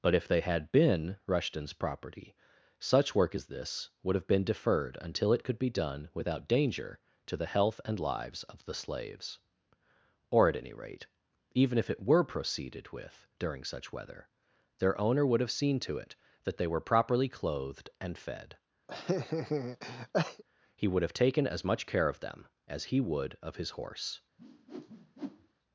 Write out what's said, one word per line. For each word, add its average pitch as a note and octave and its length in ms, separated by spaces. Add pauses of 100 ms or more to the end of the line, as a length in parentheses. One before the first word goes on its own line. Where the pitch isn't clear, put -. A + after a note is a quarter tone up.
But F2 140
if E2+ 120
they E2+ 140
had E2 300
been F#2+ 460 (100)
Rushton's D#2+ 460
property, - 640 (440)
such - 340
work F#2+ 220
as C2+ 120
this - 420 (120)
would F#2 140
have F#2 120
been G2 160
deferred F2 580
until E2+ 300
it A#2+ 120
could A2+ 160
be B2+ 100
done D2 440
without E2 340
danger A#2 520 (280)
to A2 100
the E2 80
health G#2 400
and A2 140
lives A#1+ 440
of - 220
the - 80
slaves; - 680 (920)
or A2 180
at D2+ 60
any B1 180
rate, G#1+ 320 (480)
even B2+ 240
if A2 120
it F#2+ 140
were D3+ 200
proceeded - 680
with - 360 (100)
during D2 260
such - 300
weather, G1+ 340 (520)
their F#2+ 200
owner B2+ 260
would A#2+ 160
have A#2+ 100
seen C#3+ 280
to D2 200
it - 160 (280)
that - 140
they F2+ 100
were E2 140
properly A#2+ 480
clothed C#2 680
and F2+ 180
fed; - 400 (2250)
he - 140
would F2+ 140
have E2+ 100
taken C3 340
as E2+ 160
much G2 240
care E2+ 220
of C#2 120
them - 260 (200)
as C#2+ 180
he C3 180
would D2 400
of D#2+ 160
his E2+ 140
horse. - 500 (1500)